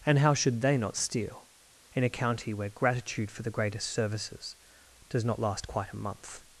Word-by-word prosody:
And 150 Hz, -1 st, +7 dB
how 150 Hz, +1 st, +8 dB
should 130 Hz, -4 st, +3 dB
they 135 Hz, +1 st, +5 dB
not 100 Hz, -6 st, -2 dB
steal, -, -, -1 dB, 0.5 s
in 130 Hz, -, +2 dB
a 125 Hz, -, +5 dB
county 120 Hz, -3 st, -1 dB
where 105 Hz, -1 st, -4 dB
gratitude 125 Hz, -2 st, 0 dB
for 110 Hz, +1 st, -10 dB
the 115 Hz, -, -3 dB
greatest 110 Hz, -1 st, -1 dB
services 110 Hz, -2 st, -3 dB, 0.5 s
does 120 Hz, -3 st, 0 dB
not 115 Hz, -2 st, 0 dB
last 105 Hz, -4 st, -1 dB
quite -, -, -4 dB
a -, -, -8 dB
month -, -, -9 dB
115 Hz, 190 wpm, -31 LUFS, 105-125 Hz, 0.5 s, how